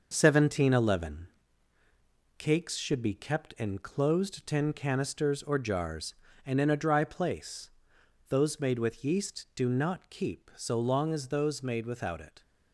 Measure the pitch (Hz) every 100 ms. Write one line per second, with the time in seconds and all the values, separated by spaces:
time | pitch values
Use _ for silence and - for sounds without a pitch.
0 | _ - 156 147 147 - 135 127 113 92
1 | 80 76 90 _ _ _ _ _ _ _
2 | _ _ _ _ 151 156 - - - 135
3 | 113 98 - 151 - - 110 98 - -
4 | 143 170 196 - - 151 151 147 143 135
5 | 139 - 151 143 - 143 113 92 82 80
6 | - - - - 135 131 147 147 160 151
7 | 156 - 175 85 - - - _ _ _
8 | _ _ _ 135 151 - 135 123 113 -
9 | 135 185 196 - - - 123 127 156 180
10 | _ - 165 82 - - - 117 120 135
11 | 156 156 131 147 151 139 127 117 113 120
12 | 98 82 78 - _ _ _